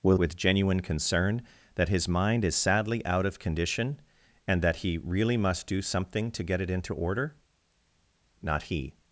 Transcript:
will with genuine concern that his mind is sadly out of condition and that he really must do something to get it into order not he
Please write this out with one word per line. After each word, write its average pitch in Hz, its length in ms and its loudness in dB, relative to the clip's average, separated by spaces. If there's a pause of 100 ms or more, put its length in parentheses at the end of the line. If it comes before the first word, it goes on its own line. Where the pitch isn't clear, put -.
will 95 140 6
with 87 200 2
genuine 95 440 4
concern 90 600 0 (340)
that 87 140 2
his 90 180 0
mind 101 360 2
is 82 120 0
sadly 107 500 0
out 92 200 0
of 95 140 -4
condition 87 600 -2 (460)
and 92 160 2
that 82 160 2
he 85 200 -2
really 107 400 0
must 95 300 0
do 98 140 -2
something 107 500 -4
to - 120 -8
get 90 180 -2
it 90 80 -4
into 92 240 -4
order 98 420 -4 (1040)
not 76 220 -2
he 69 340 -6 (140)